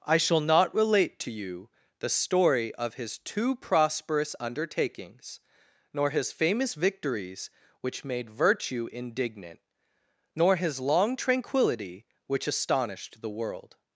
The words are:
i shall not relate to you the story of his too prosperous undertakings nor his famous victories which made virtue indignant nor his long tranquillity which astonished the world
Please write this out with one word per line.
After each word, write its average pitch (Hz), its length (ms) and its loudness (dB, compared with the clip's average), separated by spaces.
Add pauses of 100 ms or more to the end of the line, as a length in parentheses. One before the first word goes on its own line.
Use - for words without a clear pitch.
i 160 140 4
shall 165 220 4
not 160 340 4
relate 214 460 2
to - 120 -8
you 98 380 -8 (300)
the 120 100 -2
story 139 680 2
of 120 200 -6
his 117 220 -8
too 247 380 -2
prosperous 151 840 0
undertakings 120 1000 -6 (540)
nor 143 160 0
his 135 220 -2
famous 220 420 0
victories 127 760 -4 (320)
which - 240 -6
made 123 240 -4
virtue 123 640 0
indignant 117 680 -6 (760)
nor 180 200 4
his 156 240 -4
long 170 360 2
tranquillity 151 920 0 (220)
which 135 200 -2
astonished 123 760 -2
the 113 80 -6
world 104 460 -8 (200)